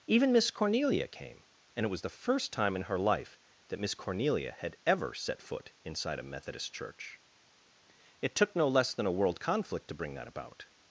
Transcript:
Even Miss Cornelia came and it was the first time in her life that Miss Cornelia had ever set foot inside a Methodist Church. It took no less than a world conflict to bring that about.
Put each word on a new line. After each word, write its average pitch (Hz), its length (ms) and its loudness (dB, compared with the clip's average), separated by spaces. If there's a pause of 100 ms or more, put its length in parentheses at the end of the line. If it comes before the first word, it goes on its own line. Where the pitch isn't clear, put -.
Even 240 240 6
Miss 233 200 6
Cornelia 214 560 2
came - 360 -16 (320)
and 110 100 0
it 110 40 0
was 92 120 -2
the 98 80 -4
first - 420 -2
time 101 240 2
in 92 80 -2
her 92 160 0
life 98 400 0 (300)
that - 100 -6
Miss 101 140 -2
Cornelia 95 640 -2
had 87 180 -6 (100)
ever 170 280 0
set - 280 -6
foot - 300 -10 (140)
inside 78 340 -6
a 64 40 -10
Methodist 69 500 -10
Church. - 480 -14 (1000)
It 139 140 -4
took - 200 2
no 160 120 4
less 131 260 4
than - 120 -2
a 95 60 4
world 92 280 2
conflict 185 480 -2
to 78 80 -8
bring 82 200 -8
that - 120 -10
about. - 380 -14 (240)